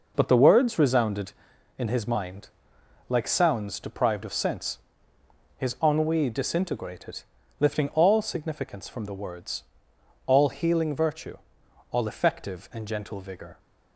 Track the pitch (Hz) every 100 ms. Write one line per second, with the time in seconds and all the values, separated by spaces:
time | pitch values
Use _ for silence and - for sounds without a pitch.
0 | _ - 131 123 143 214 247 - 139 123
1 | 110 101 98 _ _ _ _ - 113 120
2 | 104 117 92 98 - _ _ _ _ _
3 | _ 123 - - 170 120 101 - 107 -
4 | 120 107 104 - 185 110 - - _ _
5 | _ _ _ _ _ _ 131 - 156 151
6 | 156 165 139 113 127 175 190 127 90 90
7 | - - _ _ _ _ 147 - 143 -
8 | 180 220 - 160 156 147 131 101 - 120
9 | 101 98 98 87 87 - _ _ _ _
10 | _ _ - 131 147 - 165 170 160 143
11 | 160 - - - _ _ _ _ _ 123
12 | 110 - 165 - 101 90 - 113 107 107
13 | 101 101 95 92 85 85 _ _ _